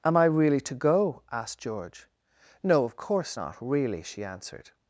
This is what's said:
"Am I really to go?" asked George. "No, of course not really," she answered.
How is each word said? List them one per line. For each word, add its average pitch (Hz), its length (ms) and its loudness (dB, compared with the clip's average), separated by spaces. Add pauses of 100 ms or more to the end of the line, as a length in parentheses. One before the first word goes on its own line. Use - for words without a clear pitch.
"Am 165 140 4
I 165 80 8
really 156 360 4
to - 140 -10
go?" 156 560 2
asked 113 280 -10
George. 104 480 -10 (560)
"No, 160 220 4
of 117 120 -8
course - 400 -4
not 80 260 -8
really," 120 420 -2
she 101 220 -12
answered. - 460 -14 (200)